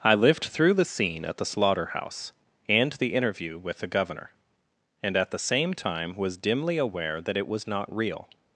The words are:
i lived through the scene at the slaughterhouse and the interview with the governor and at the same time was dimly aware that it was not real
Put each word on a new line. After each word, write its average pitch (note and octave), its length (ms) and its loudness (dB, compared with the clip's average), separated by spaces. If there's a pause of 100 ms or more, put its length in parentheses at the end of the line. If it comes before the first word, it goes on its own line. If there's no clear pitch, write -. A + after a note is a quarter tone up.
i A2 120 8
lived A#2+ 300 6
through E3+ 280 2
the F#3+ 120 2
scene E2 400 -4
at D#2+ 120 -6
the G2 80 -2
slaughterhouse - 880 0 (340)
and A#2+ 260 4
the A#2+ 200 -2
interview F#2+ 440 -2
with F2 220 -6
the - 80 -6
governor F2 440 -2 (720)
and G2 120 -2
at F#2+ 160 2
the F2+ 80 -6
same D#3 340 0
time F2 420 -4
was F#2+ 220 -2
dimly C#3+ 400 -2
aware F2 440 -2
that G2 160 -2
it G2 100 -2
was G#2+ 200 -6
not G2+ 260 -4
real G#2 340 -4 (280)